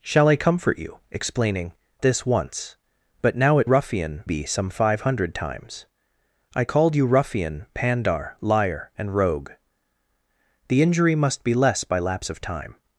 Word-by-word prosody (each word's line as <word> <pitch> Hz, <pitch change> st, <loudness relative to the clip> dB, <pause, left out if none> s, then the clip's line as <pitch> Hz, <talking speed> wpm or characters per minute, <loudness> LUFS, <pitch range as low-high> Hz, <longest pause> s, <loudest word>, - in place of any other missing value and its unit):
Shall 150 Hz, -1 st, +5 dB
I 150 Hz, -, +7 dB
comfort 170 Hz, +4 st, +1 dB
you, -, -, -12 dB
explaining 95 Hz, -7 st, -3 dB, 0.3 s
"This 130 Hz, -1 st, +2 dB
once 120 Hz, -3 st, -2 dB, 0.5 s
"But -, -, +2 dB
now 140 Hz, +4 st, +5 dB
it 120 Hz, -, +1 dB
ruffian 110 Hz, -, 0 dB
be 80 Hz, -4 st, -5 dB
some 95 Hz, -2 st, -2 dB
five 110 Hz, +1 st, +1 dB
hundred 105 Hz, -11 st, -2 dB
times -, -, -9 dB, 0.7 s
"I 125 Hz, -, +2 dB
called 150 Hz, +5 st, +3 dB
you 140 Hz, -2 st, +4 dB
ruffian, 110 Hz, -, 0 dB
pandar, 120 Hz, -1 st, -2 dB
liar, 105 Hz, -4 st, 0 dB
and 100 Hz, -2 st, -6 dB
rogue: 90 Hz, -8 st, 0 dB, 1.2 s
"The 130 Hz, +3 st, +4 dB
injury 170 Hz, 0 st, +4 dB
must 140 Hz, -2 st, 0 dB
be 120 Hz, -, +1 dB
less 125 Hz, -5 st, +3 dB
by 90 Hz, 0 st, -1 dB
lapse 95 Hz, +1 st, -4 dB
of -, -, -9 dB
time?" -, -, -9 dB
120 Hz, 155 wpm, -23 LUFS, 95-140 Hz, 1.2 s, I